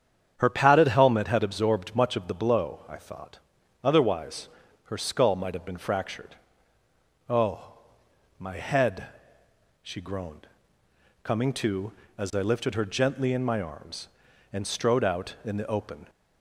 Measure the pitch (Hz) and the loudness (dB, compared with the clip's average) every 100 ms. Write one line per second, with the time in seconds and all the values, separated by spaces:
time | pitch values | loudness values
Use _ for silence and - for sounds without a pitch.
0 | _ _ _ _ 123 - 135 147 151 117 | _ _ _ _ 2 6 8 8 6 6
1 | 135 110 101 113 104 92 110 107 - 110 | 6 4 0 0 0 0 0 0 -2 0
2 | 123 110 90 90 113 113 82 80 - 76 | 0 -2 -6 -4 0 0 0 -8 -16 -16
3 | - - 73 - _ _ _ _ 127 160 | -14 -14 -14 -20 _ _ _ _ 4 4
4 | 117 82 76 - - - _ _ - 104 | 4 0 -6 -14 -16 -20 _ _ -10 -8
5 | - - 120 92 92 87 90 90 - 98 | -6 2 2 2 -4 -6 -8 -8 -2 -2
6 | - - - - _ _ _ _ _ _ | -4 -12 -16 -20 _ _ _ _ _ _
7 | _ _ - 120 107 82 - - - _ | _ _ -2 0 0 -2 -14 -20 -20 _
8 | _ _ _ _ 92 92 - 139 123 92 | _ _ _ _ -12 -10 -2 2 2 -2
9 | - - _ _ _ _ _ _ - 104 | -16 -20 _ _ _ _ _ _ -14 -12
10 | 95 95 87 76 - _ _ _ _ _ | -8 -8 -8 -14 -20 _ _ _ _ _
11 | _ _ - 110 131 131 117 95 104 - | _ _ -4 0 0 0 -2 -2 -6 -14
12 | - - 98 101 98 120 131 113 101 - | -20 -8 -4 -2 0 0 0 -2 -4 0
13 | 135 135 127 127 127 110 85 73 85 - | 0 0 -2 0 -2 -2 -4 -10 -14 -16
14 | - _ _ _ _ 101 101 - 117 123 | -18 _ _ _ _ -8 -6 0 2 4
15 | 104 90 95 - 110 101 - 107 - 73 | 2 0 -6 -10 -6 -6 -2 -4 -4 -16
16 | 73 _ _ _ | -18 _ _ _